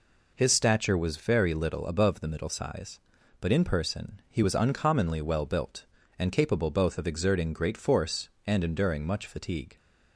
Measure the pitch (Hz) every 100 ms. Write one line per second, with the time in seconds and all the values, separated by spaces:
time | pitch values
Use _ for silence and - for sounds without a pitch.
0 | _ _ _ - 127 - 120 110 - 92
1 | 82 78 - 117 90 78 80 73 76 87
2 | 104 - 80 80 80 - 76 - - -
3 | _ _ _ _ 92 139 180 90 80 82
4 | 82 104 _ - 98 - 117 - 151 151
5 | 85 80 76 78 73 87 64 - _ _
6 | _ - 90 117 151 87 80 76 90 -
7 | 85 78 95 95 80 - 87 - - 120
8 | 80 - - _ - 104 85 82 98 76
9 | 76 104 - - - 82 65 - _ _
10 | _